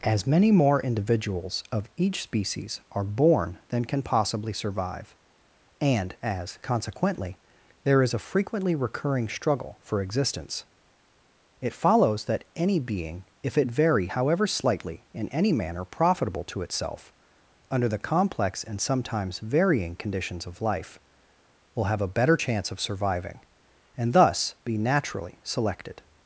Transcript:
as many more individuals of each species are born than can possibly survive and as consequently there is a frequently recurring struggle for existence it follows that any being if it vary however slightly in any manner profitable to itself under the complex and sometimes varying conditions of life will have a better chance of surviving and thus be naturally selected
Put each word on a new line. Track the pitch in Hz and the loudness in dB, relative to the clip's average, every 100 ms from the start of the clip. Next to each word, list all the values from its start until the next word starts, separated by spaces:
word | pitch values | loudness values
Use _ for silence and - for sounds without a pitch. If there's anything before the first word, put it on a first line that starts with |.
as | 117 107 | 2 2
many | 135 160 214 | 4 4 8
more | 202 143 139 | 8 6 4
individuals | 131 110 101 117 107 92 85 - - | 2 -2 2 2 2 -4 -4 -8 -4
of | 113 98 | -4 -4
each | - 196 190 | -2 -2 -2
species | - 110 98 104 101 - _ | -2 -2 -2 -6 -8 -12 _
are | 101 | -4
born | 101 104 156 139 85 87 _ | -2 4 4 4 0 -8 _
than | 120 | -4
can | 120 139 | -2 -4
possibly | 131 120 104 110 110 | 0 2 2 -2 -6
survive | 104 107 98 90 87 - _ _ _ _ _ _ _ | -6 -4 -4 -4 -8 -14 _ _ _ _ _ _ _
and | 143 117 92 - | 0 2 -2 -6
as | 120 92 90 - | -4 -4 -6 -10
consequently | - 120 - - 190 185 92 - _ _ _ _ | -4 -2 -2 -2 -2 -2 -8 -10 _ _ _ _
there | 143 135 | 4 4
is | 127 | 4
a | 117 | 0
frequently | - 190 202 214 185 | -2 -2 0 -2 -2
recurring | 160 127 - 143 135 110 | 0 -2 -2 -2 0 -2
struggle | - 156 131 139 - | -2 0 0 -4 -12
for | - 104 | -4 -2
existence | 95 117 135 90 71 - - _ _ _ _ _ _ _ _ _ | 0 -2 -2 -4 -8 -12 -12 _ _ _ _ _ _ _ _ _
it | 120 | -6
follows | - 170 226 143 107 | 0 4 6 4 2
that | - 110 - | -2 -4 -4
any | - 180 185 | -4 0 0
being | 120 98 80 87 - _ | -2 -4 -4 -10 -14 _
if | 131 151 | -2 0
it | 127 | 0
vary | 117 160 127 | 2 4 4
however | 92 127 131 170 208 | 0 0 0 2 0
slightly | - 131 98 90 80 _ | 0 0 0 -4 -10 _
in | - 107 | -8 -4
any | 143 214 | 0 2
manner | 139 82 85 | 2 0 -6
profitable | 92 - 165 185 113 82 | -10 2 2 2 -2 -4
to | 80 104 | -6 -6
itself | 87 - 78 - - _ _ _ _ _ _ | -6 -6 -6 -8 -16 _ _ _ _ _ _
under | 131 120 | 0 0
the | 104 | -2
complex | - 160 196 - 98 - | 0 2 2 0 -2 -2
and | - 104 | -8 -6
sometimes | - 131 - 113 95 90 | -2 -2 -2 -2 -4 -6
varying | 110 143 196 135 85 90 | -2 2 2 2 -2 -6
conditions | 107 98 - 90 87 | -4 -4 -6 -8 -10
of | 85 | -4
life | 110 92 - - _ _ _ _ _ _ _ | -2 -2 -6 -18 _ _ _ _ _ _ _
will | - | -2
have | 98 104 | 0 0
a | 95 | 0
better | 104 127 | 2 4
chance | 165 - 110 - | 4 2 -2 -2
of | - | -6
surviving | - 98 101 90 90 - _ _ _ _ _ - | -6 -2 0 0 -4 -14 _ _ _ _ _ -4
and | 120 | 2
thus | 180 139 - - - | 6 6 4 -6 -6
be | - 110 | -4 0
naturally | 113 143 - 98 90 - | 2 0 0 -8 -10 -12
selected | - - 107 90 - - _ _ | -6 -2 -2 -4 -12 -16 _ _